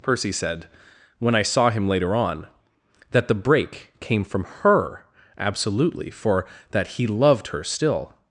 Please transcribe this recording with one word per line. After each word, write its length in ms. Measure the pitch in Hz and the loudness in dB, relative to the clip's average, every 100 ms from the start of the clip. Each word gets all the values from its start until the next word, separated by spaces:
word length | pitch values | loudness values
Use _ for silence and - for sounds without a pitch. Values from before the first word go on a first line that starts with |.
Percy 300 | - 123 104 | 0 -2 -2
said, 360 | 92 85 85 - - - - _ _ | -4 -6 -6 -12 -20 -20 -20 _ _
when 160 | 117 | 0
I 80 | 113 | 2
saw 260 | 101 135 120 | 2 2 2
him 180 | 110 98 | 2 0
later 280 | 95 90 | 0 0
on, 320 | 110 98 78 76 _ _ _ _ _ - | 0 -2 -4 -12 _ _ _ _ _ -2
that 160 | 127 - | -2 0
the 80 | |
break 580 | 107 123 147 85 - - _ | -2 4 2 2 -10 -20 _
came 240 | - 113 | -2 -2
from 200 | 95 98 | 0 -4
her, 640 | 92 - 202 196 90 - _ _ _ - | -4 0 4 4 0 -10 _ _ _ -4
absolutely, 720 | 101 107 110 104 165 - - | -4 -2 -4 0 0 -2 -12
for 380 | - 110 92 - - _ | -4 0 0 -2 -18 _
that 160 | 104 87 | -4 -4
he 180 | - | -2
loved 420 | 117 104 147 123 - | -2 2 4 2 0
her 160 | 76 | -8
still. 500 | - - 156 90 65 _ _ | -8 -2 0 -2 -6 _ _